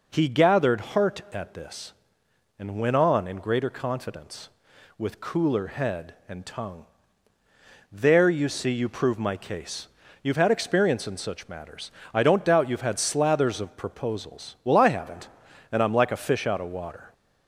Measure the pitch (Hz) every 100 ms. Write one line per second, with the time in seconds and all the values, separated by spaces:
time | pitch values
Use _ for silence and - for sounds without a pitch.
0 | _ - 151 117 165 196 139 117 - 208
1 | 202 - - 101 87 92 71 - - _
2 | _ _ _ _ _ - 101 101 117 135
3 | 165 123 92 95 98 120 127 - 127 127
4 | 113 - 76 - - _ _ - - -
5 | 107 - - 170 160 113 95 - 127 87
6 | 82 - - 92 - - 110 87 78 _
7 | _ _ _ _ _ _ - - _ 101
8 | 135 165 180 160 143 - 131 123 120 -
9 | 131 110 107 98 - 90 73 - - _
10 | - - 135 139 180 226 - 175 202 117
11 | - 95 - 92 - 82 76 76 - -
12 | - 110 131 196 170 170 127 120 127 101
13 | - 147 151 151 131 104 98 - 98 -
14 | 120 107 - 67 - - 123 165 247 110
15 | 80 87 - - - - _ 110 113 113
16 | 123 104 - 131 120 95 87 90 85 -
17 | - _ _ _